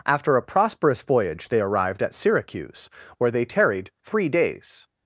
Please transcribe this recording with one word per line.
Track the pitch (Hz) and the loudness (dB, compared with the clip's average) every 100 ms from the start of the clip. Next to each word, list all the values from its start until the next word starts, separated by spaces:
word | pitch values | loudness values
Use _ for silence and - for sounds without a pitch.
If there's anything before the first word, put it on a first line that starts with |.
After | - 143 - | 0 0 2
a | 131 | 0
prosperous | - 190 220 - 156 123 | 2 0 0 2 0 0
voyage | - 127 92 80 - | 0 0 0 -6 -2
they | 113 | 0
arrived | 98 101 92 95 | 2 0 0 -2
at | 117 | -6
Syracuse, | - 196 185 - 98 67 - - - - - | -2 0 0 -2 -12 -12 -16 -20 -20 -20 -2
where | 120 | 0
they | 120 | 0
tarried | 120 196 185 95 95 _ | -2 2 2 0 -8 _
three | - 220 170 | -4 -2 0
days. | 170 113 64 - - - _ | 2 0 -2 -14 -20 -20 _